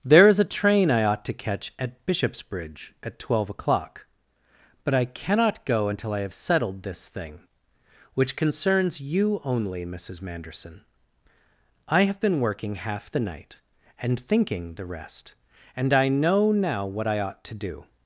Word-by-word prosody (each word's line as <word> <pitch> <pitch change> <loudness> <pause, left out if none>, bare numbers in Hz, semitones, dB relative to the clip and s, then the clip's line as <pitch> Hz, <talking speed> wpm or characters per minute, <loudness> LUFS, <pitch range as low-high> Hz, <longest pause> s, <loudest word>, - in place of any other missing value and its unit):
"There 155 +9 +11
is 210 -1 +7
a 205 - +6
train 205 0 +4
I 115 -4 +4
ought 105 0 +1
to - - -3
catch 100 -2 -6
at 125 +1 -7
Bishopsbridge 90 - -3
at - - -9
twelve 105 -3 -1
o'clock, - - -2 0.8
but 140 - +1
I 125 -1 +3
cannot 205 - 0
go 110 -5 +1
until 105 +1 -4
I 100 - -2
have 100 -1 -6
settled 95 0 0
this 95 -4 -6
thing, 80 -6 -11 0.7
which 130 0 +1
concerns 175 +2 +1
you 200 +9 0
only, 105 -9 -3
Missus 90 0 -8
Manderson. 85 -2 -10 1.0
I 175 +5 +5
have 200 0 0
been 185 -10 +2
working 105 -2 -2
half 105 +2 -7
the - - -1
night, - - -7 0.4
and 125 0 -1
thinking 125 - -1
the 95 - -9
rest; 90 -3 -11 0.4
and 130 +2 -1
I 135 -1 +6
know 175 +10 +4
now 180 - 0
what 105 +3 -4
I 105 -1 0
ought 100 -1 -6
to 110 - -9
do." 100 -4 -9
120 Hz, 165 wpm, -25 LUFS, -, 1.0 s, There